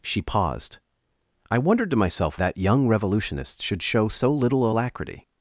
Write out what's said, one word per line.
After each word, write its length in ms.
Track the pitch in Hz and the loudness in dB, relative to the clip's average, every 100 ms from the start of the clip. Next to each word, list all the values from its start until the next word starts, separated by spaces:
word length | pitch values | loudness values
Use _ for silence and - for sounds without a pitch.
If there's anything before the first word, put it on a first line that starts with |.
She 200 | - 104 | -2 -4
paused. 580 | - 107 85 57 - - _ _ _ _ _ _ _ | -2 0 0 -4 -10 -14 _ _ _ _ _ _ _
I 80 | 120 | 0
wondered 340 | 151 233 214 | 2 2 2
to 60 | 123 | 2
myself 420 | 92 - 82 - | 2 0 -4 0
that 220 | 92 - | -4 0
young 300 | 95 127 127 | 2 4 4
revolutionist 720 | 110 98 107 - 71 65 - | 2 2 0 -2 -6 -8 -8
should 200 | - 95 | -6 -4
show 260 | - 117 110 | 0 0 0
so 240 | - 131 | 0 0
little 380 | 147 120 131 113 | 2 2 2 2
alacrity. 600 | 113 120 - - - _ _ | 2 -2 -6 -10 -10 _ _